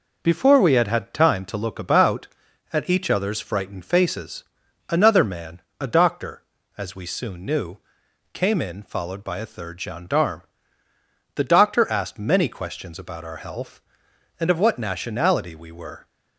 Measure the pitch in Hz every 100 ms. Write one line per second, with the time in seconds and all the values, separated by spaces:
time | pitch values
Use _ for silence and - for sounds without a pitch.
0 | _ _ 170 165 269 285 180 123 104 113
1 | 104 - 160 98 95 104 110 - 90 160
2 | 147 107 - _ _ _ _ 156 135 180
3 | 185 104 98 110 - 104 95 98 - 180
4 | 185 98 80 - _ _ _ _ - 170
5 | 214 202 113 87 82 87 _ _ 131 165
6 | 175 170 80 - _ _ _ - 95 95
7 | 90 - 117 90 98 147 85 - _ _
8 | _ _ _ - 196 202 98 90 101 98
9 | 87 98 98 90 110 - 85 85 98 82
10 | 87 147 131 85 _ _ _ _ _ _
11 | _ _ _ - 139 170 202 - - 107
12 | 95 - 107 196 156 - 85 - 90 80
13 | 92 82 82 80 87 92 127 - _ _
14 | _ _ _ _ 165 165 220 214 107 92
15 | - 110 165 143 90 80 82 85 80 -
16 | _ _ _